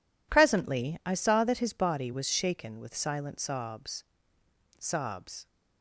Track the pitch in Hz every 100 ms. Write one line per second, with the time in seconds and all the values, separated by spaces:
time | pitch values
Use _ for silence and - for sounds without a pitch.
0 | _ _ _ 302 311 196 - 131 127 165
1 | 175 185 - 214 226 247 233 - 180 147
2 | 123 127 135 - 185 175 113 110 113 -
3 | 156 147 143 - - 135 117 110 - -
4 | _ _ _ _ _ _ _ _ - 160
5 | 127 92 - - - _ _ _